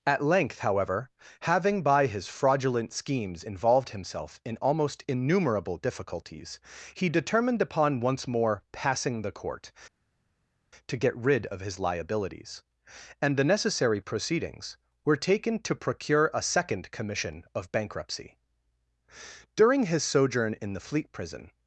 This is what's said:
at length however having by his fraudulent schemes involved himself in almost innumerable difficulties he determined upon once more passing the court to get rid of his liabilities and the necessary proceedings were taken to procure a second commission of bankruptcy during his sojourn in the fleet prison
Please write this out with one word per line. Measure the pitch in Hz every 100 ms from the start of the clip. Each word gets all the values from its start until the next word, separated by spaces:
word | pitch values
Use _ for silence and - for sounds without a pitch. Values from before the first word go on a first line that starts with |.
| -
at | 139
length | 143 185 131 -
however | 120 98 95 95 131 _ - -
having | - 180 190 202
by | 143 143 139
his | 101 -
fraudulent | - 135 135 131 120 113
schemes | - - 135 98 85
involved | 113 92 117 127 127
himself | 101 90 85 76 -
in | - 110
almost | 131 156 147 - -
innumerable | 127 131 196 156 104 92 87
difficulties | 127 - - 85 - 80 - - - - -
he | - 180
determined | 160 - 220 247 233
upon | 196 160 147 131
once | 123 131 -
more | 120 113 104 _
passing | - 143 131 143 113
the | 101
court | - 85 62 - - - _ _ _ _ _ _ _ _ - -
to | 127
get | 123
rid | - 120 131 104
of | 92
his | 98 92
liabilities | 92 87 80 107 95 - - - _ _ _ - - -
and | 143 139
the | 139
necessary | 208 220 - 123 104
proceedings | - 110 - 151 90 - - - _ _
were | -
taken | 147 - 214 226 220
to | -
procure | 151 - 120 - 147 156
a | 117
second | - 180 175 98 -
commission | - 107 104 101 78 -
of | 110 92
bankruptcy | 113 104 - - - - _ _ _ _ _ _ _ _ - - - -
during | - 220 277
his | 196 160
sojourn | - 143 135 120 110 110
in | 101
the | 95
fleet | - 151 156
prison | - 87 62 - _